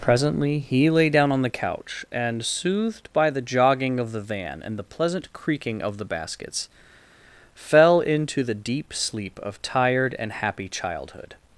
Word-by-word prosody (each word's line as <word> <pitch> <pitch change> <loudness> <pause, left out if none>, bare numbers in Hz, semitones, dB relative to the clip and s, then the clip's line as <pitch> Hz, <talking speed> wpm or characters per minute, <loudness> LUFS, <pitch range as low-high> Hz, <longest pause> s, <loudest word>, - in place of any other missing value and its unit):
Presently 145 +3 +2
he 140 +1 +3
lay 160 -1 +5
down 145 -2 +5
on 135 -1 +1
the 125 - 0
couch, - - -6
and, 115 -2 -3
soothed 210 +5 -2
by 155 0 +4
the 135 -2 -4
jogging 130 0 +3
of 115 -2 -4
the 110 - -6
van 100 -6 -8
and 110 0 -8
the 100 - -9
pleasant 170 +3 -3
creaking 120 -9 -4
of 105 -1 -5
the 105 - -8
baskets, - - -6 0.8
fell 165 +3 +7
into 150 -3 0
the 120 -4 -3
deep 120 +8 -6
sleep 105 -4 -4
of 100 0 -10
tired 130 0 +2
and 110 -2 -6
happy 95 -1 -4
childhood. - - -8
130 Hz, 165 wpm, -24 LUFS, 115-150 Hz, 0.8 s, fell